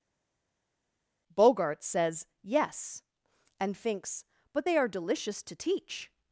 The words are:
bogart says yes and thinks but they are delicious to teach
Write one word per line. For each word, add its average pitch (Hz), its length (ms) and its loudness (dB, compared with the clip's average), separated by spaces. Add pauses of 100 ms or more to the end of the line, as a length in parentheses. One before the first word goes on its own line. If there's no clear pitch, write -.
(1300)
bogart 190 500 6
says 165 440 -2 (160)
yes - 580 -4 (580)
and 196 160 -4
thinks - 500 -6 (280)
but 294 140 -2
they 349 120 2
are 262 120 2
delicious 190 540 -4
to - 120 -16
teach - 560 -6 (200)